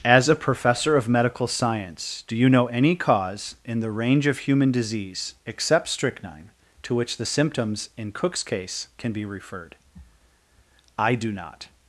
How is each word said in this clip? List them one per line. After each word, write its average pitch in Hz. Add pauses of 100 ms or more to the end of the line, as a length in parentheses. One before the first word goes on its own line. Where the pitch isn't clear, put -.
As 123
a 156
professor 131
of 117
medical 120
science, 107
do 117
you 123
know 127
any 127
cause 104 (120)
in 117
the 113
range 123
of 139
human 139
disease 107 (100)
except 151
strychnine 87 (320)
to -
which 120
the 117
symptoms 120
in 107
Cook's -
case - (100)
can 120
be 107
referred? 95 (1200)
I 113
do 110
not. 87 (220)